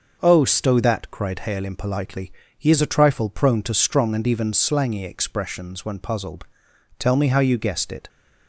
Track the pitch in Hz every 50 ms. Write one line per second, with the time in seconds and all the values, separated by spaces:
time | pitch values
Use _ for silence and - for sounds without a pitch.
0 | _ _ _ _ - 170 175 165 139 117 - - - 139 127 120 107 120 110 -
1 | - - - - 104 95 95 - - 110 101 98 98 98 92 - - 101 98 98
2 | 95 - - 95 95 - - - _ _ _ _ - 147 160 131 147 - - -
3 | 147 147 - - 113 104 _ - - 135 120 110 101 - 113 - - - - 147
4 | 120 110 110 110 110 123 117 110 113 110 104 - - - 151 147 139 123 107 101
5 | 95 90 - - - - _ 107 95 - - - 92 90 92 - - 107 101 92
6 | - - 113 104 98 87 80 85 - - _ _ _ _ _ _ _ _ - _
7 | - 135 127 139 147 135 131 139 139 131 127 113 - 107 85 - - - - -
8 | - - _ _ _ _ _ _ _